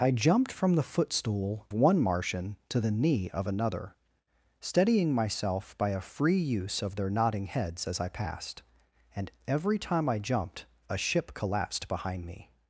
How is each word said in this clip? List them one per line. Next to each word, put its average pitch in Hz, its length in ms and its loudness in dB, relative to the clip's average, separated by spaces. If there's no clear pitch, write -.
I 131 60 4
jumped 156 420 4
from 185 220 2
the 165 80 4
footstool 107 920 -2
one 151 280 6
Martian 92 560 0
to 123 100 2
the 110 100 0
knee 110 400 2
of 95 160 -4
another, 98 480 -2
steadying 185 540 4
myself 107 640 -2
by 104 120 2
a 95 100 -2
free 160 360 0
use 117 460 -2
of 98 140 -4
their 98 120 -2
nodding 107 380 0
heads 87 400 -4
as 90 140 -4
I 92 80 -2
passed. - 560 -8
And - 160 -4
every 170 320 0
time 165 300 0
I 117 100 0
jumped 104 480 -2
a 98 80 -4
ship - 360 -2
collapsed - 540 -2
behind 90 380 -6
me. - 240 -16